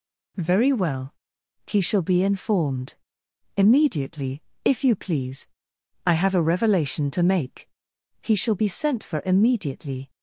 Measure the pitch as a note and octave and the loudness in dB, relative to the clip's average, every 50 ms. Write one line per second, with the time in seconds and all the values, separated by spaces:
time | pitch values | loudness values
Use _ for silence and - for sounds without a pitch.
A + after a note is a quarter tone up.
0 | _ _ _ _ _ _ _ - D#3+ E3+ F3+ G3+ B3 C#4 C#4 A3 F#3 D#3 C3+ C3 | _ _ _ _ _ _ _ -6 -2 0 2 2 2 2 2 0 0 -2 -2 -4
1 | C3 C#3 _ _ _ _ _ _ _ _ _ _ _ - - G#3 F3 - - G3 | -6 -10 _ _ _ _ _ _ _ _ _ _ _ -2 0 0 0 2 0 0
2 | E3 F#3+ F3+ F3+ F#3 G3 G3+ F#3 - - G#3+ F3+ D#3 C#3+ C3 B2+ B2+ C3+ - _ | 0 2 0 2 2 0 -2 -2 -2 -2 0 0 0 0 -2 -4 -6 -10 -14 _
3 | _ _ _ _ _ _ _ _ _ _ _ - G3 G#3 A#3+ C#4+ D#4 C4 - D3+ | _ _ _ _ _ _ _ _ _ _ _ 2 4 4 6 4 4 2 0 -2
4 | C3+ - - C#3+ C#3 C3 C3 D#3 _ - _ _ _ C#4 C4 - - B3+ A3 - | -6 -6 -6 -6 -6 -6 -6 -8 _ -20 _ _ _ 0 0 2 2 0 0 0
5 | - - E3 C#3 B2+ B2+ C3+ - - _ _ _ _ _ _ _ _ _ _ _ | -2 -4 -2 -2 -2 -4 -8 -10 -10 _ _ _ _ _ _ _ _ _ _ _
6 | _ F3+ E3 D#3+ F#3 F#3+ F#3 F3+ D#3+ D#3+ E3+ F3+ A3+ A3 G3+ F3+ D3+ - - - | _ 0 0 2 0 2 2 2 2 2 0 0 2 2 2 2 0 -2 -2 -2
7 | C#3+ C#3+ - F3+ F3 F3+ F#3+ F3+ C3 - _ - - _ _ _ _ _ _ _ | -2 -2 0 2 2 2 2 0 -2 -4 _ -20 -20 _ _ _ _ _ _ _
8 | _ _ _ _ _ - A3 G3+ - A#3 G#3+ F3+ A3 G3+ - - - D4+ C#4 G#3+ | _ _ _ _ _ -2 -2 0 0 -2 0 0 0 -2 -2 -2 -2 -2 -2 -2
9 | - - - D3+ - F#3 F#3 F#3+ G#3+ A#3+ B3+ G#3+ - C#3+ B2+ - - C#3 C3+ C3 | -6 -6 -6 -4 0 2 2 4 4 2 2 0 -2 -6 -6 -6 -8 -8 -6 -6
10 | C3+ _ _ _ | -8 _ _ _